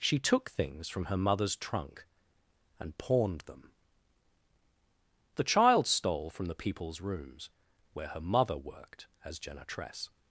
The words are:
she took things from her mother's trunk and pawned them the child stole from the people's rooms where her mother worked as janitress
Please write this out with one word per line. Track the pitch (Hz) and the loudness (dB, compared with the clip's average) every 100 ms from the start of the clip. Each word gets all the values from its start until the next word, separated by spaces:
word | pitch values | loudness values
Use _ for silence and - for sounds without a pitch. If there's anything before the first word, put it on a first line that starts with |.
she | - 143 | 2 2
took | - 254 - | 4 4 4
things | - 71 71 82 | -2 -2 -4 -8
from | 95 | -4
her | 85 | 0
mother's | 95 98 101 101 | 2 4 4 2
trunk | - - 101 69 - - _ _ _ _ _ _ _ | -2 -2 -4 -4 -14 -20 _ _ _ _ _ _ _
and | 82 - | -10 -10
pawned | - 127 104 80 | 2 2 2 -2
them | - 67 - _ _ _ _ _ _ _ _ _ _ _ _ _ _ _ _ | -10 -16 -20 _ _ _ _ _ _ _ _ _ _ _ _ _ _ _ _
the | - | -2
child | 131 202 240 233 | 2 6 8 6
stole | - - 95 76 80 | 4 2 2 0 -4
from | - 90 | -4 -4
the | |
people's | 80 101 98 82 80 | -2 -4 -2 -6 -6
rooms | 98 90 69 64 - _ _ _ _ | -6 -6 -8 -14 -18 _ _ _ _
where | - 76 | -8 -6
her | 80 | -6
mother | 87 113 131 71 | 2 2 2 0
worked | 69 - - - - _ | -6 -14 -18 -20 -20 _
as | - 80 | -12 -10
janitress | - 71 64 - 78 - - _ _ | -10 -12 -10 -10 -8 -10 -14 _ _